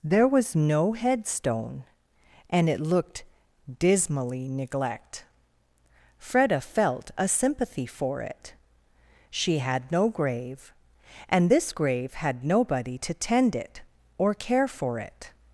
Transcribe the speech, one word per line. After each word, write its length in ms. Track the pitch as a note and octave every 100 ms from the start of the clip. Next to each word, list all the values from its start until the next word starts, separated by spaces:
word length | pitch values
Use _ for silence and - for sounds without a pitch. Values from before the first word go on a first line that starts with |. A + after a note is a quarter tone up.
There 240 | D3+ G3 B3+
was 280 | C4+ A3+
no 380 | D#3+ D3+ D3+ F3+
headstone, 880 | A3+ A#3+ C4 - - C3+ A2+ A2+ C3+ - _ _ _ _ - -
and 180 | F3 E3
it 120 | C#3+
looked 440 | D#3 F3+ E3 - - _ _ _ - B2+
dismally 680 | F3 G3 E3+ C#3+ B2 B2+ C3
neglect. 800 | C3+ C3 C#3 C3 A2+ _ - - _ _ _ _ _ _ _ _ _
Freda 420 | - B3+ C4 D3
felt 500 | - - F#3+ B2+ - -
a 100 | F#3+
sympathy 580 | - C4 D4 A#3+ -
for 360 | B2 - C3+ C3
it. 320 | A2+ - - - _ _ _ _ _ _ _
She 300 | - - D#3
had 320 | C3 B2+ B2+
no 180 | E3+ A3
grave, 640 | A3 C#3+ A#2+ B2 C3+ - _ _ _ - - -
and 220 | F3+ F3
this 240 | D4 -
grave 440 | - C#3+ B2 B2+
had 300 | - D#3 B2+
nobody 540 | C#3 G3+ A#3+ C3 B2 B2+
to 180 | -
tend 400 | E3+ - A#3+ B3+
it 280 | B2+ - - - _ _ -
or 160 | G3
care 320 | G#3 - B3+ C4+
for 320 | - C3 A#2
it. 320 | - - - _ _